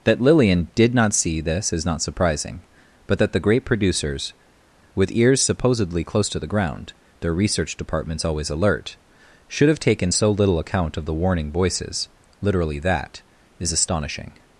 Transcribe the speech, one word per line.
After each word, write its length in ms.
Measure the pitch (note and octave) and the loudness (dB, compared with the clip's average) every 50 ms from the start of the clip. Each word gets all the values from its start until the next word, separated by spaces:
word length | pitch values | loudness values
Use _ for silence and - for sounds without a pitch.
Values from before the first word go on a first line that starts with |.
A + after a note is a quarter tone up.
| _ | _
That 180 | A2+ A2 - | 2 2 4
Lillian 500 | A#2+ C3+ E3+ D#3+ B2 G2 F#2 F2 D#2+ - _ | 4 6 6 6 6 6 4 2 0 0 _
did 220 | - A2+ A#2+ B2 | 4 4 4 4
not 180 | B2+ A2+ G#2 - | 2 2 2 0
see 280 | - - F2+ D#2+ D#2+ | 0 -2 -2 -2 -2
this 300 | D2+ E2 D#2+ F2+ G#2+ - | -2 -2 -2 -2 -2 -2
is 140 | F2 E2 D2+ | -4 -2 -2
not 160 | F2 D#2+ D2+ | -2 -2 -2
surprising, 640 | - - D#2 - F#2+ E2+ D2+ D2 - - - F2+ - _ _ _ _ _ _ _ _ | -4 -6 -2 0 0 0 0 -2 -6 -10 -12 -16 -18 _ _ _ _ _ _ _ _
but 140 | - G2+ - | -4 0 0
that 140 | A2 G2+ - | 0 0 0
the 60 | F#2+ | 0
great 260 | D#2 G2+ A2 C3 - | 2 2 2 2 0
producers, 680 | - B2+ G#2 G#2 F#2 E2 - - D2 C#2 C#2 - - - _ _ _ _ _ _ _ _ _ _ _ _ | -2 0 2 2 0 0 0 -4 -4 -6 -6 -10 -12 -14 _ _ _ _ _ _ _ _ _ _ _ _
with 160 | F#2+ F#2+ F#2 | 0 0 0
ears 320 | - A2+ A#2 B2+ C3+ B2+ | 2 4 4 4 4 4
supposedly 640 | - - F#2+ - - B2 B2+ A2+ G2+ E2 F2 E2+ E2 | 2 -2 -2 0 2 0 2 2 0 -2 -2 -4 -4
close 240 | - - A2 G2+ - | 0 0 0 0 0
to 120 | - D#2+ | -4 -6
the 60 | D#2+ | -6
ground, 460 | D#2 G2 G#2 G2 D#2 A#1 G1+ - - - _ _ _ _ _ | -2 -2 -2 -2 -2 -4 -8 -14 -16 -18 _ _ _ _ _
their 140 | - E2+ E2 | -4 -2 0
research 420 | F2 G#2 G#2+ - - D#2+ - - | 0 0 0 0 -2 -4 -4 -6
departments 480 | - E2 - - D#2 A#1 D#2 D#2+ D#2 - | -10 -8 -4 -4 -4 -4 -4 -6 -4 -2
always 260 | E2+ D#2 D2+ D2 - | -2 -2 -2 -4 -4
alert, 460 | D2+ D#2+ G2 G#2 E2 A#1 - - - _ _ _ _ _ - - - _ _ _ | -2 0 2 2 2 0 -4 -12 -16 _ _ _ _ _ -20 -20 -20 _ _ _
should 200 | - - D3 D3+ | 0 2 2 2
have 120 | D#3+ - | 2 2
taken 320 | - B2 A2 - F#2+ F2+ | 2 0 0 2 0 -2
so 200 | - - A2 G#2+ | 0 2 2 2
little 280 | G#2 F#2+ G2+ G2 F2 D#2+ | 4 4 4 2 2 0
account 400 | D2+ - - F#2+ E2+ D#2 - - | -2 -2 -2 -2 -2 -2 -4 -6
of 80 | D2+ | -6
the 80 | D#2 D#2 | -4 -2
warning 380 | D#2 F2 F#2+ F#2 E2+ D2+ D2+ | 0 0 0 0 0 -2 -2
voices 580 | D2+ E2+ F#2+ F2 - - - - - - - - _ _ _ _ _ _ | 0 0 0 0 0 -4 -8 -6 -6 -8 -8 -8 _ _ _ _ _ _
(literally 360 | G2 G2+ F#2+ F2+ E2+ D#2 D2 C#2+ | -2 0 2 2 0 0 -2 -2
that), 420 | D2+ F#2 F2+ D2 - - - - _ _ _ _ _ _ _ _ | 0 0 0 0 -2 -8 -14 -20 _ _ _ _ _ _ _ _
is 140 | F2+ D#2+ | -6 -4
astonishing. 640 | E2+ - - - F#2 D#2+ D2 C#2 - - - - - - _ _ _ | -2 -2 -2 0 -2 -4 -2 -6 -8 -10 -12 -16 -18 -20 _ _ _